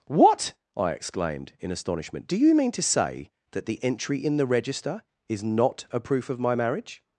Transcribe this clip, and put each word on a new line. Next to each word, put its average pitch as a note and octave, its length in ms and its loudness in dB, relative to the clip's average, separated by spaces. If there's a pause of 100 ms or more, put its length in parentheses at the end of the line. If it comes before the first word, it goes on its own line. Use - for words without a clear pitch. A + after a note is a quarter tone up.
"'What!' E4 480 4 (220)
I F2+ 160 0
exclaimed, D2+ 680 -4
in F2+ 120 -6
astonishment. E2 560 -6
'Do F3+ 100 -2
you D#4 180 6
mean C4+ 160 2
to - 100 -6
say C#2+ 500 -2 (200)
that F#2+ 140 -6
the - 180 -4
entry C3 400 -2
in D3 140 2
the C#3+ 80 2
register C3+ 580 -2 (240)
is G#2 160 -4
not A2 480 2
a B2 80 -2
proof B2+ 300 -2
of B2 100 -6
my B2 160 0
marriage? A#2+ 500 -4 (140)